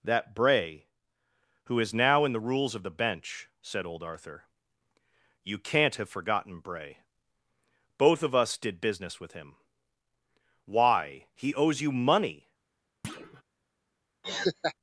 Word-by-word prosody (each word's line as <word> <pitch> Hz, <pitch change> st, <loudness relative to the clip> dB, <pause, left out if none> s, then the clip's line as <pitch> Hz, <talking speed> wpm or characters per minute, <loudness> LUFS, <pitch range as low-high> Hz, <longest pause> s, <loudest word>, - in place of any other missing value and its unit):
That -, -, -1 dB
Bray 80 Hz, -2 st, +2 dB, 0.8 s
who 120 Hz, -, -1 dB
is 110 Hz, -1 st, -1 dB
now 140 Hz, +5 st, +5 dB
in 135 Hz, -, -1 dB
the 110 Hz, -, -2 dB
Rules 130 Hz, +2 st, -2 dB
of 110 Hz, -, -10 dB
the -, -, -8 dB
Bench,' 115 Hz, -7 st, -4 dB
said -, -, -6 dB
old 85 Hz, -1 st, -11 dB
Arthur. 80 Hz, -1 st, -13 dB, 1.0 s
'You 105 Hz, +1 st, -7 dB
can't 150 Hz, -3 st, +3 dB
have 105 Hz, -5 st, -7 dB
forgotten 90 Hz, -, -4 dB
Bray. 80 Hz, -2 st, -12 dB, 1.0 s
Both 165 Hz, -1 st, +5 dB
of 145 Hz, -4 st, -1 dB
us 120 Hz, -2 st, +3 dB
did 100 Hz, -8 st, -7 dB
business 100 Hz, -5 st, -4 dB
with -, -, -16 dB
him. 70 Hz, -1 st, -17 dB, 1.1 s
Why, 85 Hz, -, +2 dB
he 140 Hz, +3 st, -4 dB
owes 150 Hz, 0 st, +1 dB
you 150 Hz, 0 st, -1 dB
money! 125 Hz, -, +1 dB
115 Hz, 125 wpm, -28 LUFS, 85-135 Hz, 1.1 s, now